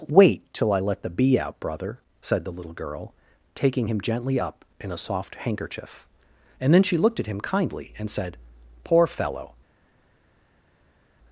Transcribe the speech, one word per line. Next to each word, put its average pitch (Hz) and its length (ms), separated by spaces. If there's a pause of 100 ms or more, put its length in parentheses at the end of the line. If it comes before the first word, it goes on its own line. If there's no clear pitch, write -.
"Wait 151 440
till 107 200
I 95 60
let 98 220
the 95 80
Bee 123 300
out, 71 200
Brother," 90 400 (220)
said 90 240
the 90 60
little 85 220
Girl, 80 420 (400)
taking 127 340
him 107 140
gently 120 380
up 85 260 (160)
in 98 120
a 87 60
soft - 380
handkerchief; - 720 (520)
and 139 140
then 185 100
she 180 140
looked 226 220
at - 60
him 104 160
kindly 135 560
and 104 120
said, 90 280 (460)
"Poor 170 240
fellow! 67 480 (1800)